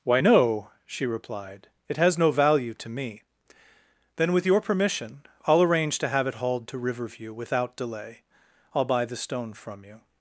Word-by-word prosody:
"Why, 125 Hz, 0 st, +4 dB
no," 110 Hz, -5 st, +5 dB, 0.2 s
she 135 Hz, -, -5 dB
replied. 100 Hz, -4 st, -8 dB, 0.2 s
"It -, -, -4 dB
has 175 Hz, +1 st, +4 dB
no 165 Hz, -2 st, +5 dB
value 145 Hz, -5 st, +3 dB
to 115 Hz, -, -13 dB
me." 115 Hz, -3 st, -8 dB, 0.9 s
"Then 165 Hz, +2 st, +1 dB
with 180 Hz, +1 st, +2 dB
your 195 Hz, +3 st, +5 dB
permission, 190 Hz, -, -2 dB, 0.2 s
I'll 160 Hz, +3 st, +6 dB
arrange 165 Hz, -4 st, +2 dB
to -, -, -2 dB
have 135 Hz, -1 st, +1 dB
it -, -, -5 dB
hauled 125 Hz, -2 st, -4 dB
to 130 Hz, -, -8 dB
Riverview 120 Hz, -3 st, -7 dB
without 125 Hz, +2 st, -3 dB
delay. 115 Hz, -2 st, -9 dB, 0.5 s
I'll 135 Hz, -, +2 dB
buy 125 Hz, -2 st, 0 dB
the 125 Hz, +1 st, -9 dB
stone 120 Hz, -4 st, -6 dB
from 105 Hz, -2 st, -14 dB
you." 105 Hz, +3 st, -21 dB
125 Hz, 175 wpm, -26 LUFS, 115-150 Hz, 0.9 s, I'll